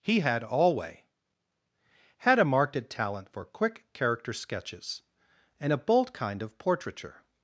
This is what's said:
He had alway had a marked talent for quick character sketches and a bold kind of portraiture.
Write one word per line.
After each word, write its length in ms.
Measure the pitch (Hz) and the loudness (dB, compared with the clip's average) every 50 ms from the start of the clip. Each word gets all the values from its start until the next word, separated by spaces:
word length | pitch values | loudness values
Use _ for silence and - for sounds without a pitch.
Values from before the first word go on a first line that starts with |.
He 200 | _ - 226 220 | _ 2 2 2
had 220 | 151 135 117 117 113 | 2 2 0 0 -2
alway 640 | 107 117 135 170 180 156 110 82 82 82 - _ _ _ _ _ _ _ _ _ _ _ _ _ _ _ _ _ _ _ _ _ _ _ _ | -2 2 4 4 4 4 2 -4 -8 -12 -18 _ _ _ _ _ _ _ _ _ _ _ _ _ _ _ _ _ _ _ _ _ _ _ _
had 180 | - 247 262 | 2 4 6
a 80 | 240 190 | 6 6
marked 440 | 147 131 135 143 139 - 135 113 - | 4 4 2 2 2 -2 -6 -6 -6
talent 400 | - - 110 101 101 98 95 _ | -6 -4 -4 -4 -4 -8 -12 _
for 140 | - 101 90 | -12 -12 -12
quick 400 | _ - - 214 226 226 - _ _ _ | _ -2 -2 -2 -2 -2 -6 _ _ _
character 400 | - 135 120 117 117 - 123 110 | 0 0 0 0 0 -4 -10 -8
sketches 680 | - - - 113 92 - - - 90 - - - - _ _ _ _ _ _ _ _ _ _ _ _ | -8 -8 -8 -8 -8 -8 -10 -14 -12 -12 -12 -12 -12 _ _ _ _ _ _ _ _ _ _ _ _
and 120 | 151 143 | -2 -2
a 60 | 151 | -2
bold 340 | 135 - - 226 254 254 247 | 0 2 4 4 4 2 0
kind 300 | - - 127 104 101 98 | -6 -6 -4 -4 -4 -6
of 160 | 110 110 _ | -8 -10 _
portraiture. 680 | _ - 185 180 170 - 104 - - - 73 - - _ _ _ _ | _ 0 0 0 0 -2 -10 -10 -10 -16 -16 -18 -20 _ _ _ _